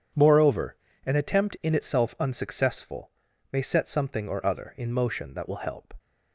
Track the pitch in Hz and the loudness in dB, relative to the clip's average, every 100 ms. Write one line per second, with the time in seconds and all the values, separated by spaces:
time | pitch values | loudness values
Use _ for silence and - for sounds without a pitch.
0 | _ - 147 151 151 104 65 _ _ _ | _ 4 6 8 6 2 -4 _ _ _
1 | - 147 147 196 208 - 160 160 - 131 | -2 -2 2 0 0 -4 0 0 0 0
2 | 117 - 131 123 - - 131 - - 69 | 0 -2 -4 -2 -6 0 0 -2 -10 -12
3 | - _ _ _ _ 135 - 165 - 151 | -12 _ _ _ _ -4 0 0 0 -4
4 | 139 113 104 95 98 90 - - 120 123 | -2 -4 -4 -2 -2 -2 -8 -8 -4 -2
5 | 123 - 71 71 - 98 - 55 _ - | -2 -4 -8 -8 -8 -6 -8 -10 _ -20
6 | _ _ _ | _ _ _